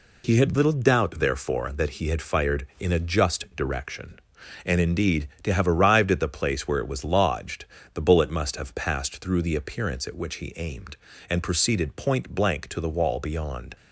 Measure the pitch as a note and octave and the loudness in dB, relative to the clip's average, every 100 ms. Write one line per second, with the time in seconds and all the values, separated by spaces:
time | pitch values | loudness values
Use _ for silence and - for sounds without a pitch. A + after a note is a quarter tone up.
0 | _ _ - A#2 C3+ B2+ D3 D3 B2+ B2 | _ _ 2 4 4 4 2 4 4 4
1 | G2 E2 C#2+ B1 - B1 B1+ D2 D2+ - | 2 0 0 0 -2 -2 -2 -2 -4 -2
2 | D#2 D#2+ - E2 C#2+ C#2+ C#2 - F2+ E2+ | -2 -2 -2 0 0 -2 -6 -6 -2 0
3 | E2+ F#2+ F2+ - - - C2+ B1+ - - | 0 2 2 0 -8 -6 -4 -4 -8 -12
4 | - - _ _ - - - F2 E2+ F2 | -14 -18 _ _ -20 -10 0 2 2 2
5 | G2+ D#2+ D2 - - F#2+ F2+ E2 G2 A2 | 2 2 -2 -6 -2 2 2 4 6 6
6 | G2 E2+ D2+ - D2 C2+ - C#2+ A#1+ C#2 | 4 2 0 -2 -4 -2 -2 -2 -2 -6
7 | D2+ F#2 F2+ A1+ - - - - - - | 0 2 4 0 -8 -14 -16 -20 -12 -2
8 | E2+ F2 C#2+ D#2+ D2 - C#2 - - C#2+ | 6 6 6 -2 -4 -6 -8 -6 -4 -4
9 | C#2 - F2+ F2+ E2+ D2+ - - G#2 B1 | -6 -8 -2 0 0 -2 -4 -6 -6 -4
10 | - F2 E2+ - D#2 - E2 C2+ - - | -8 -8 -8 -8 -10 -8 -8 -8 -14 -18
11 | - - - F2 - F2+ - G#2+ D#2 - | -20 -20 -2 -2 0 0 2 0 -2 -2
12 | - C3 - F2 G2+ D2 - - D#2+ E2 | 0 0 -2 0 0 0 -6 -6 -4 0
13 | D#2 B1+ D2+ D#2 D2+ B1 B1+ - _ | 0 -2 -4 -4 -4 -8 -12 -18 _